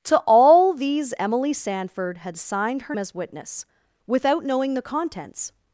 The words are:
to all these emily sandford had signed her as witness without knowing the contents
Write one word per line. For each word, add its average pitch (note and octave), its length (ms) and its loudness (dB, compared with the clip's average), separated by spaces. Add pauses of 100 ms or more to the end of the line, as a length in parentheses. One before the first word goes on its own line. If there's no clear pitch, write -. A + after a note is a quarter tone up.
to D#4 200 4
all D#4 480 8
these C#4 460 -2
emily B3 340 -2
sandford F#3 640 -4
had E3+ 180 -12
signed A3+ 460 -4
her D4 140 -10
as G3+ 180 -6
witness - 500 -10 (420)
without C#4 380 0
knowing C4+ 300 -2
the B3+ 60 -2
contents B3+ 720 -8 (220)